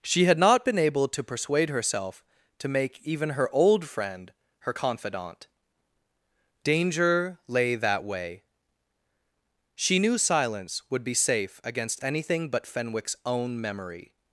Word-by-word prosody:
She 180 +1 +4
had 175 -2 +6
not 235 +7 +7
been 255 -8 +2
able 150 -3 +3
to 140 - -5
persuade 145 +6 0
herself 110 -7 -3 0.4
to - - -5
make 135 -1 -2
even 155 -1 -3
her 135 -3 0
old 200 -1 +5
friend 95 -10 -8 0.3
her - - -5
confidant. - - -6 1.2
Danger 175 +3 +2
lay 120 -1 +1
that 100 -4 0
way. 95 -2 -8 1.3
She 185 0 +3
knew 230 +4 +2
silence 115 - +1
would 130 -2 -4
be 125 -1 -4
safe 95 -3 +2
against 115 +1 -4
anything 155 +4 -2
but - - -3
Fenwick's 115 -2 -5
own 120 -1 -3
memory. 95 -5 -9
135 Hz, 135 wpm, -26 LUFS, 115-165 Hz, 1.3 s, not